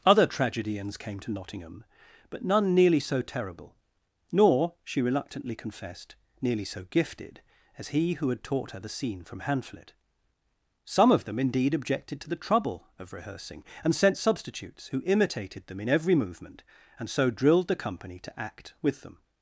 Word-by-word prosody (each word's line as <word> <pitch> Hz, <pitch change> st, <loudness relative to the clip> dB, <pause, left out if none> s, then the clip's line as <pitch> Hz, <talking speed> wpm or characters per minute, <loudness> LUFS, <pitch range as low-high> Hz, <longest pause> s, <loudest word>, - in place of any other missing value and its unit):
Other 200 Hz, +3 st, +9 dB
tragedians 105 Hz, -6 st, -3 dB
came 105 Hz, -3 st, -9 dB
to 110 Hz, -, -8 dB
Nottingham, 95 Hz, -4 st, -10 dB, 0.5 s
but -, -, -10 dB
none 200 Hz, -1 st, +3 dB
nearly 180 Hz, -4 st, +7 dB
so 135 Hz, -2 st, -1 dB
terrible, 95 Hz, -, -9 dB, 0.6 s
nor, 170 Hz, -4 st, +5 dB
she 140 Hz, -, -2 dB
reluctantly 125 Hz, -2 st, -3 dB
confessed, 110 Hz, -2 st, -12 dB, 0.3 s
nearly 120 Hz, -5 st, -1 dB
so 95 Hz, 0 st, -8 dB
gifted 165 Hz, -, -2 dB, 0.4 s
as -, -, -10 dB
he 165 Hz, +4 st, +1 dB
who 150 Hz, -5 st, -2 dB
had 125 Hz, -3 st, -4 dB
taught 135 Hz, -2 st, -4 dB
her -, -, -11 dB
the 110 Hz, -, -12 dB
scene 110 Hz, -7 st, -5 dB
from 95 Hz, +2 st, -14 dB
Hanflet. 140 Hz, -1 st, -5 dB, 0.9 s
Some -, -, +6 dB
of -, -, +4 dB
them, 105 Hz, -, -7 dB
indeed, 130 Hz, +2 st, +1 dB
objected 140 Hz, -1 st, -3 dB
to -, -, -12 dB
the 170 Hz, -, -3 dB
trouble 225 Hz, +2 st, 0 dB
of -, -, -15 dB
rehearsing, -, -, -12 dB, 0.2 s
and 165 Hz, 0 st, +3 dB
sent 195 Hz, -1 st, +5 dB
substitutes 220 Hz, 0 st, -3 dB
who 135 Hz, -, -4 dB
imitated 140 Hz, -, 0 dB
them 95 Hz, +1 st, -10 dB
in 110 Hz, +4 st, -4 dB
every 165 Hz, +5 st, +4 dB
movement 90 Hz, -, -4 dB, 0.4 s
and -, -, -7 dB
so 135 Hz, -3 st, +2 dB
drilled 155 Hz, +9 st, +4 dB
the 190 Hz, -, +1 dB
company 90 Hz, -, -9 dB
to -, -, -14 dB
act -, -, -10 dB
with -, -, -1 dB
them. -, -, -18 dB
130 Hz, 170 wpm, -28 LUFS, 105-165 Hz, 0.9 s, Other